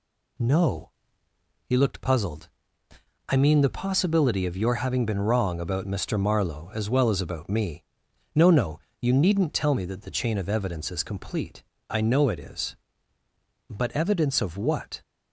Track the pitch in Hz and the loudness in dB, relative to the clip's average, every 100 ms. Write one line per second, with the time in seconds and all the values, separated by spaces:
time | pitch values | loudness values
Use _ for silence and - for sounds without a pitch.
0 | _ _ _ _ 117 151 160 80 - _ | _ _ _ _ 2 4 2 0 -10 _
1 | _ _ _ _ _ _ _ 127 135 - | _ _ _ _ _ _ _ 2 2 0
2 | - 131 95 78 - _ _ _ _ - | 0 0 0 -6 -14 _ _ _ _ -20
3 | _ _ - 135 143 151 139 - 196 190 | _ _ -2 2 4 4 4 0 -4 -2
4 | 170 160 135 98 90 90 113 120 131 127 | 0 2 2 2 -2 0 0 0 -2 0
5 | 110 98 101 123 98 87 85 95 98 95 | 0 0 2 2 0 -2 -2 -2 -2 -4
6 | - 104 98 107 92 73 82 113 104 127 | -2 0 2 2 0 -4 -8 -6 -2 2
7 | 120 92 87 82 - 107 98 76 _ _ | 2 0 -2 -6 -2 -2 -2 -6 _ _
8 | _ _ _ 151 175 160 85 78 _ _ | _ _ _ 4 6 6 2 -8 _ _
9 | 120 131 175 202 175 - 151 123 90 95 | 2 4 4 2 0 0 0 0 -2 -6
10 | 98 - 120 104 87 107 95 82 - 92 | -8 -4 -2 -2 0 -2 -2 -6 -6 -8
11 | - 101 - 175 95 - _ _ _ 110 | -6 -8 -4 -6 -6 -10 _ _ _ -2
12 | 110 131 139 82 - - - - _ _ | 2 2 2 0 -8 -8 -8 -10 _ _
13 | _ _ _ _ _ _ _ 104 123 - | _ _ _ _ _ _ _ -6 -4 -2
14 | 170 185 147 - 95 85 120 160 - - | 0 0 0 0 -2 -2 -2 -2 -6 -16
15 | _ _ _ | _ _ _